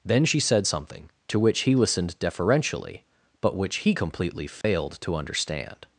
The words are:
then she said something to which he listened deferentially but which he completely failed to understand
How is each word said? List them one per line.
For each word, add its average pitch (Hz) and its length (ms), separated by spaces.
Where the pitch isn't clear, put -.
then 120 220
she 156 160
said 107 280
something - 440
to 110 120
which 110 220
he 135 140
listened 95 440
deferentially 92 840
but - 160
which 95 200
he 208 180
completely 85 540
failed 80 540
to - 140
understand - 720